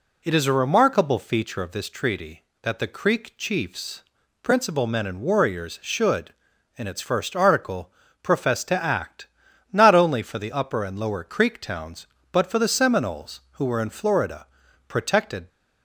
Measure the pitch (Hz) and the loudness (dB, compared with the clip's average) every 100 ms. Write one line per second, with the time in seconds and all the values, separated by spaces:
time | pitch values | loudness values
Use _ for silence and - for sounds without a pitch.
0 | _ _ 165 160 135 135 131 190 269 262 | _ _ -2 0 2 2 4 4 4 4
1 | 147 117 - 117 110 - 87 107 - - | 2 -2 0 -2 -2 -8 -6 -8 -10 -4
2 | 127 95 78 80 _ _ 113 113 113 - | -4 -4 -10 -16 _ _ -8 -6 -8 -2
3 | 202 226 - _ - 190 92 - - - | 0 0 -6 _ -6 -4 -4 -10 -14 -14
4 | _ _ _ _ - 247 247 147 117 117 | _ _ _ _ 0 0 0 -2 0 -2
5 | 101 92 135 208 135 87 85 - - - | -4 -6 -2 2 2 0 -8 -12 -8 -2
6 | 220 101 80 _ _ _ _ - 104 90 | 0 0 -6 _ _ _ _ -10 -10 -8
7 | - 117 - 180 196 156 - 92 87 _ | -4 -4 -2 2 4 4 -2 -10 -10 _
8 | _ _ - 170 139 120 - 185 165 110 | _ _ 0 2 2 0 -2 -2 -2 -4
9 | 82 - - _ _ _ _ 190 220 175 | -6 -16 -20 _ _ _ _ 6 8 8
10 | 170 127 101 107 104 143 131 117 98 95 | 6 0 -4 -8 -6 -6 -4 -4 -4 -4
11 | 110 98 - - 226 - - 87 80 - | -4 -4 -8 0 0 0 -10 -8 -8 -16
12 | - _ _ 175 - 226 220 - 262 226 | -20 _ _ 0 0 0 0 2 2 2
13 | 107 76 - - _ - 135 117 110 - | -2 -6 -14 -20 _ -6 -2 -2 -4 -4
14 | 208 196 98 78 - _ _ _ _ 120 | 0 0 0 -6 -18 _ _ _ _ -4
15 | - 208 - 95 87 _ _ _ | 2 0 0 -12 -12 _ _ _